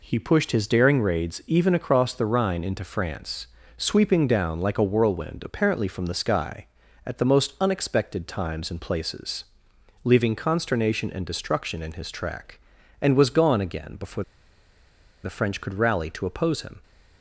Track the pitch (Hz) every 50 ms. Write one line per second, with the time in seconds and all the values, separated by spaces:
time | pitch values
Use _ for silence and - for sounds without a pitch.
0 | - - - 113 - - 165 156 147 - - 113 101 - 117 117 123 139 147 131
1 | 107 98 85 82 85 85 - - - - 156 170 170 190 180 170 - - 139 127
2 | 127 120 - - 117 104 117 123 117 98 87 85 82 92 95 90 92 - - 107
3 | 92 82 71 - - - - - - - - - - - - - - - - 208
4 | 214 196 190 170 151 120 120 104 90 82 80 80 90 101 101 - 107 95 101 110
5 | 113 107 92 - 78 - - - - - - - 208 202 185 - 104 90 - -
6 | 90 87 82 - - - 107 87 73 64 - - - _ _ _ _ _ - -
7 | - 110 - - 127 127 139 139 131 - - _ 190 190 190 - - - - 113
8 | 104 - - 95 82 - - - 90 82 80 80 80 - 90 85 - - 95 82
9 | 78 - - - - - - - - _ _ _ _ _ _ _ _ - _ _
10 | - 123 123 120 120 113 110 - - 160 160 170 - - 131 117 110 107 110 -
11 | - - - 95 90 - - - - - 151 151 - - - 82 80 80 80 -
12 | 78 - - - 90 85 - - - - - _ _ _ _ _ _ _ _ -
13 | - 143 135 135 143 120 - 160 160 156 127 104 98 85 - 78 - - - 98
14 | - - - 107 95 _ _ _ _ _ _ _ _ _ _ _ _ _ _ _
15 | _ _ _ _ - 92 - - 110 101 98 - - 104 95 98 113 117 107 87
16 | 80 80 - - 98 90 - - 165 165 151 - - - - - _ _ _ _
17 | _ _ _ _